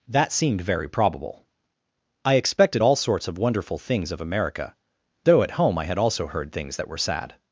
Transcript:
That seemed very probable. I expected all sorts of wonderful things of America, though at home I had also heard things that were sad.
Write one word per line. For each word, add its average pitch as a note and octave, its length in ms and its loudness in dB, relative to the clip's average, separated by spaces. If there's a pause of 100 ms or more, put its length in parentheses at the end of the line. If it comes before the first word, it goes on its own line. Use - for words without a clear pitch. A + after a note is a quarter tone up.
That C3+ 240 2
seemed A2+ 300 0
very E2+ 260 -2
probable. D#2 580 -2 (760)
I C3+ 120 4
expected B2+ 480 4
all B2+ 140 6
sorts - 320 -2
of F2 120 -8
wonderful G2+ 400 -2
things F2+ 320 -4
of E2+ 100 -6
America, E2 540 -4 (500)
though E3 180 6
at - 100 -2
home B2+ 240 0
I D#2+ 80 -2
had F2 140 -4
also G#2+ 280 0
heard D2 240 -6
things C#2+ 260 -8
that - 120 -6
were D#2+ 100 -12
sad. - 380 -6 (160)